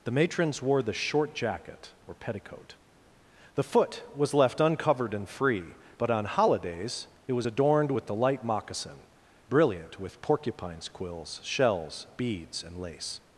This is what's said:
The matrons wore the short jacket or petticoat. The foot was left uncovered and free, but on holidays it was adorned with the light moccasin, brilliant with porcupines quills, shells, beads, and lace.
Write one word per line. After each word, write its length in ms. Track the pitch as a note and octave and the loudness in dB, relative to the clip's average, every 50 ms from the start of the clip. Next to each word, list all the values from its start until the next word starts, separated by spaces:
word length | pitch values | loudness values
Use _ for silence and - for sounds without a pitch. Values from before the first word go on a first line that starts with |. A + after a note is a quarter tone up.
| _ | _
The 80 | A#2+ | 0
matrons 500 | A#2+ C#3 E3 F3 - - E3+ D#3 C3+ - | 2 2 2 2 2 0 0 0 0 -2
wore 200 | B2+ C3 C#3 C3+ | 2 2 2 4
the 120 | B2+ A2 F#2+ | 2 0 -2
short 400 | - - - - D3 D3+ D3 - | -2 -4 0 2 0 0 0 -4
jacket 580 | - B2 A2 F#2+ E2 - - - - - - - _ _ | -4 -2 -2 -2 -4 -8 -14 -18 -18 -20 -20 -20 _ _
or 80 | - - | -18 -16
petticoat. 600 | _ - - G#2+ G2+ - - - - - - - _ _ _ _ _ _ _ _ _ _ _ _ - - - _ | _ -8 -8 -8 -8 -10 -12 -18 -18 -18 -20 -20 _ _ _ _ _ _ _ _ _ _ _ _ -20 -20 -6 _
The 80 | C#3 C3+ | -4 -4
foot 400 | - - A#3+ F#3+ - - - - - - | 4 4 4 4 4 -2 -12 -12 -12 0
was 180 | C#3+ D3 C3+ - | 0 0 4 6
left 260 | D3 C3+ B2 - - | 6 6 6 6 4
uncovered 540 | D#3 D#3+ D#3+ - - D3+ C#3+ B2+ B2 A2 G#2+ | 2 2 2 2 2 2 2 2 0 -2 -2
and 140 | G2+ G2+ - | -4 -6 -8
free, 340 | - - C#3 C3+ A#2 F#2+ E2+ D#2+ - - - - - | -4 0 2 2 2 2 -4 -8 -16 -20 -20 -20 -4
but 120 | - A#2+ A#2 | -2 0 2
on 160 | A#2 A2 G#2 | 2 0 0
holidays 800 | G2+ - - G#3+ G#3+ C3+ F#2+ F2+ F2+ E2+ E2+ G2 A#2+ - - - - - - _ | 0 2 4 4 4 4 2 0 -6 -6 -6 -8 -8 -8 -10 -12 -16 -20 -16 _
it 60 | - B2+ | -4 -2
was 140 | B2 A2+ | -2 -2
adorned 460 | A#2+ G#2+ C3+ C#3 D3 D3+ D3+ D3+ C#3+ | -2 0 2 4 4 4 4 4 2
with 160 | C#3 C3+ - | 0 -2 -2
the 80 | - G#2 | -4 -2
light 300 | G#2+ B2 C3 C3+ A#2 A2+ | 2 2 2 0 0 -2
moccasin, 540 | A#2 A2 G2+ - - F#2 - - D#2+ D2 C#2 - _ _ _ _ _ _ _ _ - | -2 -2 -2 -4 -6 -10 -10 -10 -10 -14 -18 -20 _ _ _ _ _ _ _ _ 2
brilliant 520 | B2 D3 E3 B2+ F#2+ E2+ D#2+ - - - | 4 4 4 4 2 -4 -10 -14 -12 -10
with 220 | F#2+ F2+ - - | -10 -10 -10 -8
porcupines 680 | - - D3+ C#3+ - A#2+ - - F#2 F2 E2+ D#2+ - - | 0 0 0 0 0 -6 -6 -6 -10 -10 -10 -10 -14 -14
quills, 520 | - - F#2 F2 F2 E2 D#2 - - - - | -10 -10 -10 -8 -8 -10 -12 -12 -14 -12 -10
shells, 600 | - - - C3+ A#2 G2+ F2 D#2+ D2 - - - - - | -8 0 4 4 4 4 2 -4 -8 -12 -14 -16 -16 -8
beads, 480 | - B2 A#2+ G#2+ F2 D#2+ D2+ - - - | -6 -4 -4 -4 -6 -8 -10 -12 -12 -12
and 140 | E2 F2 F2+ | -10 -10 -10
lace. 420 | F2+ F2 D#2+ - - - - - _ _ _ | -10 -10 -10 -10 -10 -12 -12 -12 _ _ _